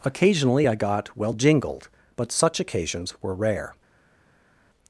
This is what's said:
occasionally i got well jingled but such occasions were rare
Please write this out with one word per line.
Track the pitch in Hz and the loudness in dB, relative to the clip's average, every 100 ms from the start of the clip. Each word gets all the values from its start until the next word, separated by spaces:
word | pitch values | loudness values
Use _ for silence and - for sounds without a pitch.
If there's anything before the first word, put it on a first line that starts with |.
occasionally | 135 - 185 180 131 131 143 | -6 2 4 4 2 4 2
i | 107 | 0
got | 101 104 - - | -2 -2 -4 -6
well | 107 | -6
jingled | 110 139 151 85 67 - _ _ - | 2 4 4 0 -8 -14 _ _ -8
but | 120 | -6
such | - 165 - | 0 0 0
occasions | 175 98 80 85 90 - | -4 -4 -4 -6 -10 -10
were | 95 | -8
rare | 92 110 92 73 - _ _ _ _ _ _ _ _ _ _ | -2 -2 -2 -6 -16 _ _ _ _ _ _ _ _ _ _